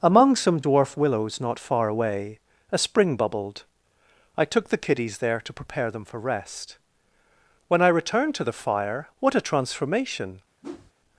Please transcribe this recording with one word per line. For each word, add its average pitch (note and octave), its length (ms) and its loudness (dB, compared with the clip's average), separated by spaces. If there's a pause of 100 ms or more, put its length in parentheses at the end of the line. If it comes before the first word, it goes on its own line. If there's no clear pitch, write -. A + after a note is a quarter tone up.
Among A#3 320 8
some E3+ 260 0
dwarf C#3 360 2
willows B2 460 0
not A#2 180 -4
far A#2 300 0
away G#2+ 500 -4 (320)
a F#3 60 -2
spring F3+ 400 2
bubbled. G#2 460 -4 (720)
I D#3+ 80 2
took - 240 -2
the - 80 0
kiddies A#2 400 -2
there A2+ 240 -2
to - 120 -14
prepare - 380 -6
them G#2 140 -12
for A#2 140 -12
rest. - 580 -8 (880)
When F3 140 4
I F3+ 60 8
returned A3 480 2
to D#3 80 -6
the A#2 100 -2
fire, G#2 560 -4 (100)
what C4+ 160 2
a A3 60 2
transformation! C3+ 960 -4 (800)